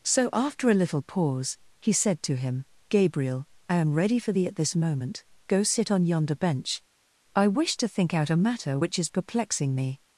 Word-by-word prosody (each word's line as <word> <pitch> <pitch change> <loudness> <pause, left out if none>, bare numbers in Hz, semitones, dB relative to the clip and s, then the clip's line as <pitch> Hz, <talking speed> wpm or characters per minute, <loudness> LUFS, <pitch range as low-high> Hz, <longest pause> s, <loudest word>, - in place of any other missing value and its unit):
So 255 -2 +4
after 255 +1 +1
a - - +7
little 175 -6 +1
pause, 135 -5 -2 0.2
he 220 - +1
said 195 -4 +2
to 145 - -1
him: 130 +1 -4 0.2
"Gabriel, 145 -9 +1 0.2
I 180 - +1
am 160 -3 +2
ready 205 +10 +2
for 215 -2 -2
thee 190 -3 +1
at 175 - -7
this 155 -3 0
moment; 160 - -2 0.2
go 195 -1 +3
sit 215 0 +2
on 185 -3 +3
yonder 160 -3 +1
bench. 145 -3 -2 0.5
I 200 +1 +5
wish 305 - +2
to 240 - 0
think 185 -4 -1
out 155 -2 +1
a 160 - +3
matter 185 - 0
which 170 +6 -1
is 165 -4 0
perplexing 185 - -1
me." 130 +1 -4
175 Hz, 200 wpm, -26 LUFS, 145-205 Hz, 0.5 s, a